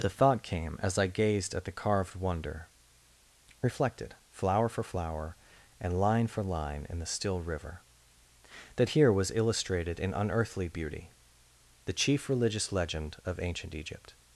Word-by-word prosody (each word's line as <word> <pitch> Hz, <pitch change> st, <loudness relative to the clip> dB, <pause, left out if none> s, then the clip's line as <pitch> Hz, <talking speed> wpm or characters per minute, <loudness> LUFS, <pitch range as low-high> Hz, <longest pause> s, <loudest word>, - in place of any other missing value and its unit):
The 100 Hz, -, +2 dB
thought 130 Hz, +4 st, +5 dB
came 80 Hz, -2 st, -5 dB
as 95 Hz, 0 st, 0 dB
I 100 Hz, -, +6 dB
gazed 100 Hz, 0 st, +1 dB
at -, -, -4 dB
the -, -, -9 dB
carved 100 Hz, -2 st, +1 dB
wonder 85 Hz, -3 st, -4 dB, 0.9 s
(reflected -, -, -1 dB, 0.2 s
flower 100 Hz, +4 st, +3 dB
for 115 Hz, 0 st, -4 dB
flower 80 Hz, -5 st, -6 dB, 0.4 s
and 90 Hz, 0 st, -1 dB
line 110 Hz, +4 st, +5 dB
for 110 Hz, -1 st, -3 dB
line 75 Hz, -6 st, -4 dB
in 90 Hz, -, -7 dB
the 85 Hz, -, -6 dB
still 95 Hz, +1 st, -1 dB
river) 80 Hz, -6 st, -8 dB, 0.9 s
that 125 Hz, +5 st, +4 dB
here 145 Hz, -7 st, +9 dB
was 95 Hz, -1 st, +2 dB
illustrated 95 Hz, -6 st, 0 dB
in 95 Hz, 0 st, -2 dB
unearthly 105 Hz, -3 st, 0 dB
beauty 80 Hz, -2 st, -8 dB, 0.7 s
the -, -, -3 dB
chief 140 Hz, 0 st, +3 dB
religious 115 Hz, -5 st, +2 dB
legend 80 Hz, -5 st, -2 dB
of 90 Hz, 0 st, -4 dB
ancient 90 Hz, -1 st, -5 dB
Egypt. -, -, -11 dB
95 Hz, 150 wpm, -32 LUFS, 85-110 Hz, 0.9 s, here